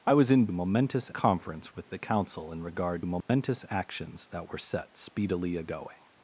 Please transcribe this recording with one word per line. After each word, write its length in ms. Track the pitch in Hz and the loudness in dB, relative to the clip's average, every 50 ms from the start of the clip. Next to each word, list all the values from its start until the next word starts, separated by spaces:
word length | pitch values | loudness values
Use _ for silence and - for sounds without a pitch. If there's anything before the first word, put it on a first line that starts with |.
| _ | _
I 120 | 135 139 | 6 6
was 160 | 147 139 120 | 6 8 8
in 160 | 135 131 117 95 | 8 6 6 4
momentous 580 | 90 87 90 92 98 117 139 131 - 131 - - | 2 0 0 2 4 4 2 2 0 -2 -4 -4
conference 680 | - - - 117 95 82 - - 80 78 - - _ | -4 2 4 4 4 4 0 -8 -10 -10 -12 -12 _
with 140 | 90 - _ | -14 -12 _
the 80 | - | -10
Council 540 | - - - 110 107 95 - - - 80 80 | -10 -4 0 0 0 0 -2 -6 -10 -8 -8
in 100 | 82 82 | -8 -8
regard 420 | 85 85 85 95 90 87 87 85 85 | -8 -6 -4 -2 -2 -2 -2 -2 -4
momentous 580 | 87 87 87 - - 123 135 - - 123 - - - | -2 -4 -4 0 2 0 2 2 0 -4 -4 -6 -4
actions 580 | 107 95 90 - - - 85 82 82 - - | -4 -4 -4 -4 -8 -10 -10 -10 -12 -14 -14
that 240 | - - 85 82 - | -10 -10 -10 -8 -8
were 60 | - | -8
set 400 | 90 - - - 87 - - _ | -8 -6 -4 -4 -6 -6 -8 _
speedily 580 | - - - _ 107 104 92 95 87 90 90 87 | -12 -12 -6 _ -2 0 0 0 0 0 -2 -2
a 80 | 85 80 | -4 -4
going. 320 | 78 85 78 - - - - _ _ _ _ | -6 -8 -8 -10 -14 -16 -20 _ _ _ _